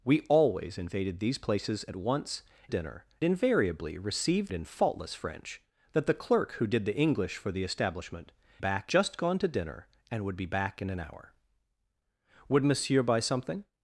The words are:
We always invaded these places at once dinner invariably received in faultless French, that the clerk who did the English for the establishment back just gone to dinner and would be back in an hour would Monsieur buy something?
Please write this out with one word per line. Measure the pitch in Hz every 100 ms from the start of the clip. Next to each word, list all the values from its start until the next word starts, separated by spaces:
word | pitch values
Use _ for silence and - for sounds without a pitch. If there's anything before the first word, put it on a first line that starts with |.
We | 123 151
always | - 151 143 90 85 90
invaded | 87 101 95 87
these | 107 139
places | - 104 - 107 -
at | 92
once | 101 143 - - - - -
dinner | 101 80 58 _ _
invariably | 165 185 262 214 95 80 78 80
received | 101 - - 185 202
in | 87
faultless | 80 - 90 - 82
French, | - 87 78 - - _ _ _
that | 156 143
the |
clerk | 151 - 233 -
who | - 110
did | 113 101
the | 110
English | 156 117 92 -
for | 104
the | 92
establishment | 92 - 104 85 - 85 - _ _ _
back | 95 98 -
just | 175 196 -
gone | 170 185
to | 185
dinner | 107 82 58 - _ _
and | 113
would | 98 92
be | 92
back | 95 98 -
in | 95
an | 92
hour | 80 - - _ _ _ _ _ _ _ _ _ _ - -
would | 139
Monsieur | 143 135 - 135
buy | 123 113
something? | - 127 - 185 - _